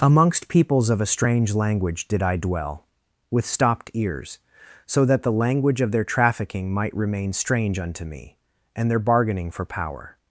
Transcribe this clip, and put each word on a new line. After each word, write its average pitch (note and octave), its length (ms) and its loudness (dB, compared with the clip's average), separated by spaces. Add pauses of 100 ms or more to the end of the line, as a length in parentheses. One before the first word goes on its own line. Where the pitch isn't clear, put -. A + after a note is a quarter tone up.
Amongst D#3 440 4
peoples C#3 420 4
of A2 100 2
a G#2+ 60 0
strange A#2+ 480 0
language G#2 540 -2
did G2 160 0
I F#2 120 0
dwell, D#2+ 520 -4 (420)
with A#2+ 160 0
stopped - 480 0
ears: F#2+ 460 -6 (480)
so C#3 180 2
that B2+ 160 2
the B2 100 0
language B2+ 480 0
of A#2+ 120 0
their A2 120 0
trafficking G#2 720 0
might G#2 220 -4
remain G2+ 380 -4
strange G#2+ 440 -2
unto E2+ 260 -8
me, C#2+ 320 -14 (400)
and A#2 140 -2
their A#2 80 0
bargaining G#2+ 540 0
for - 120 -8
power. D#2 540 -10 (140)